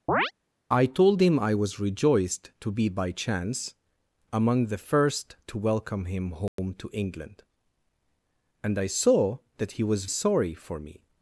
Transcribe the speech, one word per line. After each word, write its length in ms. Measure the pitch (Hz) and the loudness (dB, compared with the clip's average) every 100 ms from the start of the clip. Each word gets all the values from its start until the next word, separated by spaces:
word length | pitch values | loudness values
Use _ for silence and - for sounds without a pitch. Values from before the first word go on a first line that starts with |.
| - 262 440 _ _ _ _ | 0 0 -2 _ _ _ _
I 120 | 123 127 | 2 2
told 340 | - 190 202 | 6 4 6
him 180 | 185 147 | 4 4
I 160 | 107 | 2
was 260 | 104 104 - | 0 0 -2
rejoiced 720 | 101 98 151 120 92 - - _ | -4 2 4 4 2 -4 -12 _
to 100 | - | -6
be 160 | 104 107 | -2 -2
by 240 | 95 92 | 0 -4
chance 600 | 87 - 95 90 131 - _ _ _ _ _ _ | -4 -4 -4 -4 -6 -10 _ _ _ _ _ _
among 360 | 110 113 127 113 | 0 2 2 0
the 100 | 104 | -4
first 580 | - 147 143 - - - - | 0 2 2 -2 -12 -20 -10
to 100 | 110 | -4
welcome 480 | 107 110 - 104 90 | 0 0 -2 -6 -4
him 260 | 95 92 | -4 -4
home 420 | 82 101 - 95 92 | -4 -6 -4 -6 -6
to 120 | - | -8
England. 500 | 107 98 82 73 - _ _ _ _ _ _ _ _ _ _ _ _ | -4 -4 -6 -14 -16 _ _ _ _ _ _ _ _ _ _ _ _
And 140 | 101 98 | -4 -2
I 80 | 98 | -2
saw 540 | - 247 233 98 131 _ - | 2 4 4 2 -2 _ -8
that 140 | 107 | -6
he 120 | - | -2
was 220 | 107 104 | 0 0
sorry 480 | 95 - 208 190 90 | -2 -2 0 2 0
for 280 | 80 - 80 | -6 -10 -10
me. 240 | 76 87 _ _ | -10 -18 _ _